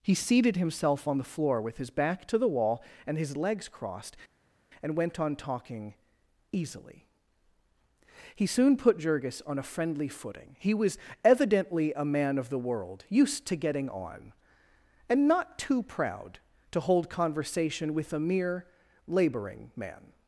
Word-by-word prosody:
He 195 -3 +4
seated 245 +3 +4
himself 155 -4 0
on 145 -2 +1
the 135 - -2
floor 140 -4 0
with 115 +1 -7
his 130 -2 -7
back 150 +7 -1
to 225 - +4
the 250 - +3
wall 115 - 0 0.2
and 150 - -3
his 150 -3 -4
legs 200 +6 -2
crossed, - - -11 0.6
and 155 +2 -4
went 170 0 -1
on 155 -2 0
talking 120 -6 -8 0.6
easily; 175 -6 -7 1.3
he 205 - +2
soon 260 +5 +6
put 230 -4 +5
Jurgis 150 -5 -2
on 145 -2 -4
a 135 - -8
friendly 160 -3 -2
footing, 140 -1 -13
he 205 +2 +2
was 215 -3 +1 0.3
evidently 195 - +5
a 145 - -3
man 145 -1 +1
of 125 -2 -4
the 135 -3 -3
world, 100 -6 -5
used 285 +5 +4
to 180 - -1
getting 145 -4 -2
on, 95 -6 -12 0.8
and 275 +4 +5
not 350 +2 +2
too 265 -5 +1
proud - - -5 0.3
to 170 - 0
hold 175 -1 +3
conversation 155 -1 -2
with 155 +1 -3
a 155 - -2
mere 180 +1 -1 0.4
laboring 160 - -1
man. - - -11
160 Hz, 155 wpm, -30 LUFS, 140-190 Hz, 1.3 s, soon